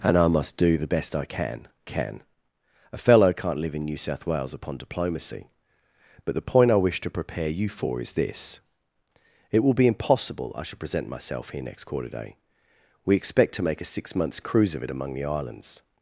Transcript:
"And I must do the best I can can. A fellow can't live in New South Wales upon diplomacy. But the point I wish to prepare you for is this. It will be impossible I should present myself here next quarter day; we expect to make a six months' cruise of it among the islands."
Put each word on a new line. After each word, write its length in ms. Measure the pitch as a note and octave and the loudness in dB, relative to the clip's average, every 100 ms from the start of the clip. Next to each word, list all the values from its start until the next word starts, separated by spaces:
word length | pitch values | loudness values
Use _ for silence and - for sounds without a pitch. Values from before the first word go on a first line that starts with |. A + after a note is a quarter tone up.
"And 140 | F#2+ F2 | 4 4
I 100 | E2+ | 6
must 300 | D#2+ C#2+ - | 4 0 2
do 200 | E2+ D#2+ | 2 2
the 100 | D2 | 0
best 280 | E2 - | -2 -2
I 100 | D2 | -6
can 420 | C#2+ - A#1+ A1+ - _ - | -6 -6 -6 -8 -14 _ -8
can. 360 | E2 G#1+ G#1+ _ _ _ _ _ _ _ | -6 -6 -8 _ _ _ _ _ _ _
A 60 | - | 0
fellow 360 | - A#2 F#2+ | 8 8 8
can't 260 | F2 F#2 C#2+ | 4 -4 -4
live 140 | D#2+ | -4
in 120 | D2+ D2+ | -4 -4
New 120 | D2 | -4
South 280 | - C#2+ E2+ | -4 -4 -2
Wales 280 | D#2 C2+ | -2 -4
upon 240 | C#2+ - C2 | -8 -10 -10
diplomacy. 720 | - - F2 E2 - - - _ _ _ _ _ _ - - | -8 -4 -4 -4 -6 -8 -14 _ _ _ _ _ _ -8 -4
But 100 | D#2 | -4
the 60 | |
point 300 | - B2+ B2 | 2 6 6
I 40 | G#2 | 6
wish 240 | F#2 - | 2 -2
to 80 | F2 | -6
prepare 380 | - - - D#2+ | -6 -8 -4 -4
you 220 | E2 G#2 | -2 -4
for 320 | - B1+ B1 | -4 -6 -4
is 120 | A#1+ | -4
this. 460 | - A1+ - - - _ _ _ _ _ _ _ _ _ | -2 -2 -4 -6 -8 _ _ _ _ _ _ _ _ _
It 80 | A2 | 2
will 140 | C3+ | 4
be 140 | B2 B2 | 6 4
impossible 680 | G#2+ - C3+ - - B1 - | 4 2 2 2 -6 -8 -8
I 80 | |
should 160 | D2+ - | -10 -8
present 280 | D#2 E2+ A1 | -4 -4 -4
myself 420 | B1+ - B1 - | -8 -6 -6 -8
here 120 | C#2+ | -10
next 220 | B1+ - - | -10 -12 -8
quarter 240 | C#2+ A#1+ | -6 -6
day; 260 | A#1 G#1 - _ _ _ _ _ _ - | -10 -12 -16 _ _ _ _ _ _ 2
we 100 | G2 | 2
expect 400 | - - A2+ - | 4 2 2 2
to 80 | |
make 180 | E2+ D2+ | -4 -2
a 40 | - | -2
six 280 | - - | -2 -4
months' 260 | F#2 D#2 - | -2 -2 -4
cruise 360 | - A2+ G#2 D2 | 0 2 2 0
of 80 | |
it 80 | A#1+ | -6
among 240 | C2 C#2 C2+ | -6 -6 -6
the 100 | C#2+ | -4
islands." 560 | D2 B1+ G#1+ - - _ _ | -4 -6 -10 -14 -14 _ _